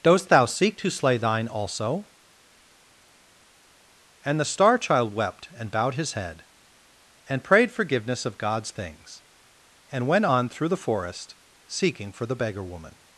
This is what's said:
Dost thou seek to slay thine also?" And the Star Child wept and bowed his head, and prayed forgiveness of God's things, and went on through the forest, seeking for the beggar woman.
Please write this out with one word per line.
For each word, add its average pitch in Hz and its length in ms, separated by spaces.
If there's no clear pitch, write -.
Dost 185 260
thou 139 160
seek 208 340
to 196 140
slay 131 260
thine 113 320
also?" 113 580
And 147 140
the 147 140
Star 220 240
Child 120 380
wept 104 400
and 110 160
bowed 120 240
his 151 180
head, 85 320
and 135 160
prayed 220 260
forgiveness 127 560
of 104 100
God's 110 340
things, 80 520
and 127 160
went 196 200
on 123 260
through 160 200
the 180 140
forest, 92 520
seeking 104 440
for - 140
the 123 100
beggar 104 280
woman. 85 320